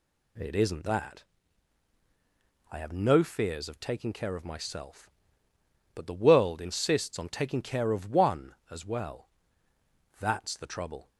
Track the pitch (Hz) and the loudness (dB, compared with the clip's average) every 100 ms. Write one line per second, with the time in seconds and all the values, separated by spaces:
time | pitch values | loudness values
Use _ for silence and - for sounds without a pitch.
0 | _ _ _ - 80 98 107 80 104 107 | _ _ _ -10 -2 2 2 2 0 -2
1 | - - _ _ _ _ _ _ _ _ | -2 -16 _ _ _ _ _ _ _ _
2 | _ _ _ _ _ _ _ 76 78 87 | _ _ _ _ _ _ _ -10 -8 0
3 | 110 151 175 - 101 78 76 80 - 120 | 6 6 6 -2 -2 -2 -8 -10 -6 -4
4 | 120 - 104 92 85 80 - - 69 - | -6 -6 -6 -6 -6 -8 -8 -10 -12 -18
5 | - _ _ _ _ _ _ _ _ 101 | -20 _ _ _ _ _ _ _ _ -12
6 | 87 90 120 156 95 82 87 - - 156 | -10 4 8 8 6 -2 -6 -4 2 0
7 | - - 98 - 143 131 - 127 113 107 | 0 -8 -8 -4 -2 -4 -2 0 0 0
8 | 98 143 170 80 67 - _ 85 92 120 | 2 4 4 2 -10 -20 _ -14 -6 -6
9 | 85 64 _ _ _ _ _ _ _ _ | -6 -10 _ _ _ _ _ _ _ _
10 | _ _ 101 107 - - - - 85 71 | _ _ -2 -2 -4 -10 -8 -8 -8 -10
11 | - | -14